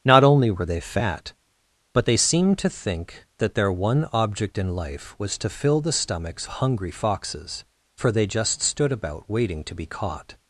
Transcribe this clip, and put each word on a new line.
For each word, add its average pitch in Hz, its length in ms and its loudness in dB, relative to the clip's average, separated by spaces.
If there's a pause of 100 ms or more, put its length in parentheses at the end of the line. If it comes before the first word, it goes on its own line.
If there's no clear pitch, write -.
Not 131 200 8
only 139 260 6
were 90 160 -2
they 85 140 -2
fat, - 540 -4 (600)
but 120 120 2
they 117 120 2
seemed 185 420 2
to 190 100 0
think - 560 -8 (120)
that 107 160 -2
their 101 180 2
one 107 400 0
object 107 460 -2
in 92 180 -2
life 73 440 -8
was 101 180 -4
to - 120 -4
fill 147 320 0
the 156 100 -2
stomachs - 560 -4
hungry 107 440 -2
foxes, - 760 -6 (320)
for 127 140 2
they 107 160 2
just 110 340 -2
stood 143 320 0
about 78 360 -8
waiting 101 360 -2
to 95 100 -10
be 85 100 -8
caught. - 500 -8 (140)